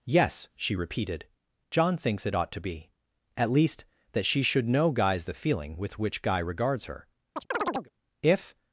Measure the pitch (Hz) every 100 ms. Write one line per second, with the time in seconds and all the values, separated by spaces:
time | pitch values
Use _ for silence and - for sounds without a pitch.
0 | - 160 135 - - - - 95 85 -
1 | 98 80 - _ _ _ _ - 170 175
2 | 127 104 104 92 82 - 92 80 - _
3 | _ _ _ - 117 135 156 - - _
4 | _ 110 95 139 127 139 117 131 165 117
5 | 98 92 80 78 151 107 73 80 98 -
6 | 107 - 110 92 87 87 120 131 - 69
7 | - _ _ - - - - 254 - _
8 | _ _ 147 190 - _ _